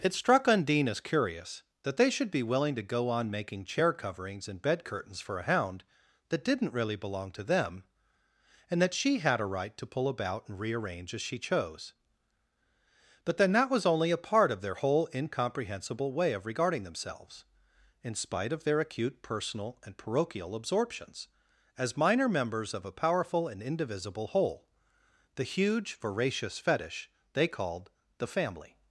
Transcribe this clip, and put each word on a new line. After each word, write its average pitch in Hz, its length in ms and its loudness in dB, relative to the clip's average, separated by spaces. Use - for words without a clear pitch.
It 185 140 0
struck 262 320 6
Undine 151 400 4
as 107 120 -2
curious 87 640 -2
that 139 140 -2
they 262 120 6
should 240 220 -2
be 139 100 2
willing 131 320 2
to 117 80 -2
go 120 260 0
on 117 220 0
making 104 360 -6
chair 160 280 2
coverings 95 540 -8
and 95 120 -10
bed 160 240 0
curtains 98 380 -10
for 101 160 -6
a 87 60 -6
hound 107 400 0
that 165 140 -2
didn't 254 300 0
really 110 220 0
belong 98 380 -6
to 104 100 -10
them, 101 400 -2
and 175 100 2
that 180 140 2
she 277 240 2
had 135 200 2
a 107 60 0
right 95 320 -4
to - 80 -8
pull 131 240 -2
about 104 400 -4
and 98 100 -10
rearrange 104 540 -6
as 113 80 -6
she - 160 -6
chose; 92 560 -4
but 165 120 0
then 190 140 6
that 247 180 4
was 247 160 2
only 165 240 4
a 170 160 0
part 214 260 6
of 98 100 -2
their 98 120 -2
whole 143 400 2
incomprehensible 123 960 -4
way 151 220 0
of 98 140 -4
regarding 156 340 0
themselves - 640 -12
(in 113 140 -6
spite 101 360 -2
of 160 120 -4
their 151 160 4
acute 139 420 -2
personal 107 600 -6
and 101 140 -14
parochial 110 580 -2
absorptions) - 720 -4
as 127 180 -2
minor 214 320 4
members 113 460 0
of 98 120 -6
a 98 120 -8
powerful 170 500 2
and 101 140 -8
indivisible 110 680 -4
whole, 151 380 2
the 135 80 -2
huge 202 500 0
voracious 113 640 -2
fetish - 540 -2
they 156 140 2
called 90 440 -6
The 117 100 -2
Family. 101 520 -4